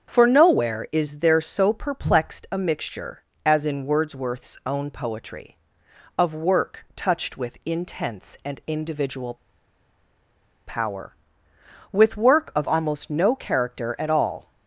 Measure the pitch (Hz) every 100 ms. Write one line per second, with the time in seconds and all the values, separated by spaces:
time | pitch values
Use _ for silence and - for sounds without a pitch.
0 | - - 240 262 349 185 120 110 - 156
1 | 147 147 165 160 - - 196 220 - 277
2 | - 175 - - - 190 185 151 - -
3 | 64 - _ _ 156 156 147 139 135 151
4 | 156 135 127 123 - - 127 143 143 -
5 | 131 110 - 80 - _ _ _ _ -
6 | - - 175 156 165 185 - - - -
7 | 190 170 - - 120 - - 165 180 -
8 | 151 101 - - 147 139 - 156 156 151
9 | 135 135 123 120 _ _ _ _ _ _
10 | _ _ _ _ _ _ - 123 110 98
11 | - _ _ _ _ _ - - - 190
12 | 220 208 226 302 - 151 147 160 156 147
13 | - 151 196 262 - 143 123 - 117 117
14 | 151 156 107 82 _ _